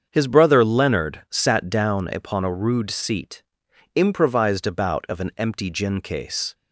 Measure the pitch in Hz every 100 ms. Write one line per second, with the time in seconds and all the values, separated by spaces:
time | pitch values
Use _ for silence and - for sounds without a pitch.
0 | _ 156 135 139 160 139 110 117 139 101
1 | 78 - _ - 139 110 90 110 107 98
2 | 87 - - 101 92 90 113 123 104 -
3 | - 101 - - _ _ _ _ _ -
4 | 196 196 147 120 107 98 104 87 95 78
5 | - 87 92 - 113 104 95 82 101 98
6 | - 78 62 - - - _